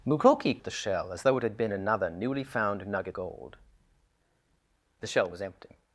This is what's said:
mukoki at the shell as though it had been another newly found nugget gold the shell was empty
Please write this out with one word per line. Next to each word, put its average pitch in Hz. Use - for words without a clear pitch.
mukoki 151
at -
the -
shell 92
as 90
though 131
it 117
had 110
been 113
another 98
newly 123
found 101
nugget 95
gold -
the 110
shell 101
was 87
empty -